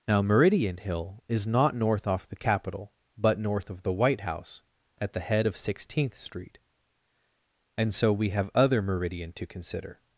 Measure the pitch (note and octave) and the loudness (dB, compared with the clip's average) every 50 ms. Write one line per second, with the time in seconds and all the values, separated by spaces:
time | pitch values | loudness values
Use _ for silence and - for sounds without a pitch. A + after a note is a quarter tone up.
0 | _ - G#2+ G2+ G2+ G2+ G#2 A#2 D3+ F#3+ G#3 F#3 A#2 F#2+ F2+ E2+ - G2 F2 E2 | _ 4 2 4 4 6 6 6 6 6 4 4 0 0 -4 -6 -4 -4 -4 -2
1 | E2 F#2+ G2 G#2+ _ - A#2 A2 G#2 A2 A2+ B2 C#3 D3 B2 A#2+ A2 A2 A2 G2+ | -4 -6 -10 -16 _ -4 -2 -2 0 0 2 2 2 2 2 0 2 2 2 0
2 | - G#2+ F#2+ F#2+ - _ - - - A2+ G#2+ G2 - F#2 F2+ G2 G2+ - _ _ | 0 -2 -2 -2 -4 _ -14 -4 0 0 0 0 -2 -6 -8 -8 -12 -12 _ _
3 | _ _ _ A2+ G#2+ A2 G2 F#2+ G#2+ G#2 G#2 G2+ - - F#2+ F2 - G2 F#2 F#2 | _ _ _ 0 2 2 2 2 -2 -2 -2 -2 -4 -6 -14 -6 -4 -4 0 2
4 | A#2 C3+ C3+ G#2 G2 F2 D#2+ D#2+ - - - - _ _ _ _ _ _ _ _ | 2 2 2 0 -4 -6 -6 -6 -10 -14 -20 -20 _ _ _ _ _ _ _ _
5 | G#2 G2 - G#2 - - A2 G#2+ A2 A2 F#2 - - - G2+ - - - - D3+ | -8 -4 -4 -6 -2 0 0 2 2 0 -2 -2 -6 -6 -6 -6 -10 -4 -2 -2
6 | D3 B2+ - - - - - - - - - - _ _ _ _ _ _ _ _ | -2 -2 -4 -12 -20 -12 -12 -12 -12 -12 -18 -20 _ _ _ _ _ _ _ _
7 | _ _ _ _ _ _ _ _ _ _ _ _ _ _ _ - A2+ A2 G2+ - | _ _ _ _ _ _ _ _ _ _ _ _ _ _ _ -2 -2 -2 0 2
8 | - A2 G#2 G2+ A2 G2+ F#2+ G#2 F#2+ G2 - B2 C3 C3+ C3 A2+ G2 G2 F#2 F2+ | 2 2 2 2 0 0 0 -2 -2 0 2 2 4 4 4 0 0 0 -2 -2
9 | F2+ E2+ F2+ E2+ E2+ E2 - - F2+ - - F#2+ E2+ - - F2+ F2+ F#2 - _ | -2 -4 -4 -6 -10 -10 -8 -10 -12 -10 -10 -12 -10 -8 -8 -8 -8 -10 -16 _
10 | _ _ _ | _ _ _